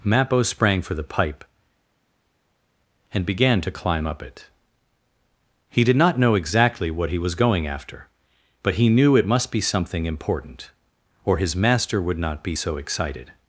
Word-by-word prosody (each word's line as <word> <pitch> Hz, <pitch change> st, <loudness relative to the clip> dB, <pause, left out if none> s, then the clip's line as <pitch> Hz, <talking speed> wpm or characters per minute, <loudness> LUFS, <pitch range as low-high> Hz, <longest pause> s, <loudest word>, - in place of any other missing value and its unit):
Mappo 125 Hz, +3 st, +3 dB
sprang 100 Hz, -5 st, +2 dB
for 95 Hz, +2 st, -7 dB
the 80 Hz, -, -6 dB
pipe, 75 Hz, -1 st, -3 dB, 1.7 s
and 95 Hz, -3 st, -2 dB
began 115 Hz, +1 st, +3 dB
to -, -, -5 dB
climb 80 Hz, -3 st, -3 dB
up 75 Hz, -, -7 dB
it. -, -, -16 dB, 1.2 s
He 120 Hz, -, +2 dB
did 125 Hz, +2 st, +4 dB
not 170 Hz, -2 st, +4 dB
know 120 Hz, -4 st, +4 dB
exactly 95 Hz, 0 st, +1 dB
what 85 Hz, 0 st, -3 dB
he 90 Hz, -, -2 dB
was 85 Hz, 0 st, -3 dB
going 95 Hz, -7 st, +1 dB
after, 70 Hz, -1 st, -11 dB, 0.5 s
but -, -, 0 dB
he 115 Hz, +2 st, +3 dB
knew 135 Hz, +4 st, +6 dB
it -, -, +4 dB
must 125 Hz, +3 st, +1 dB
be 110 Hz, -, -2 dB
something 90 Hz, -4 st, -2 dB
important, 80 Hz, -1 st, -6 dB, 0.5 s
or -, -, +1 dB
his 90 Hz, -2 st, -2 dB
master 115 Hz, 0 st, +2 dB
would 90 Hz, -1 st, -3 dB
not 80 Hz, 0 st, -5 dB
be 85 Hz, -4 st, -4 dB
so 80 Hz, 0 st, -4 dB
excited. 70 Hz, -, -6 dB
95 Hz, 165 wpm, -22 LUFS, 85-120 Hz, 1.7 s, knew